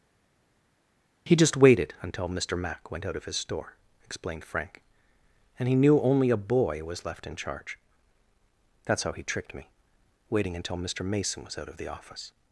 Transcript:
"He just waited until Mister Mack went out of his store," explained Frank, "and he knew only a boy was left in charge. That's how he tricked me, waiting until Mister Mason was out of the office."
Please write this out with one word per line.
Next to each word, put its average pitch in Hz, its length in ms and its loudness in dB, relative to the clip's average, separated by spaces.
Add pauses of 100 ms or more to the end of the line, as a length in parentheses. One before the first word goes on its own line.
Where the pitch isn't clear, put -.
(1300)
"He 175 80 8
just 160 220 4
waited 131 440 8
until 90 280 -6
Mister 90 260 -4
Mack 87 340 -8
went 87 160 -8
out 85 120 -6
of - 80 -10
his - 100 -8
store," - 400 -8 (300)
explained 80 400 -10
Frank, - 360 -6 (800)
"and 123 80 0
he 131 80 4
knew 143 240 6
only 131 300 4
a 117 80 2
boy 98 480 0
was 85 180 -10
left 82 240 -10
in 76 80 -12
charge. - 420 -10 (1080)
That's - 180 -2
how 82 80 -4
he - 120 -12
tricked - 300 -8
me, 69 140 -16 (600)
waiting 98 260 0
until 87 220 -6
Mister 90 260 -6
Mason 98 400 -4
was - 140 -12
out 73 100 -10
of - 80 -16
the 80 140 -10
office." - 420 -14 (200)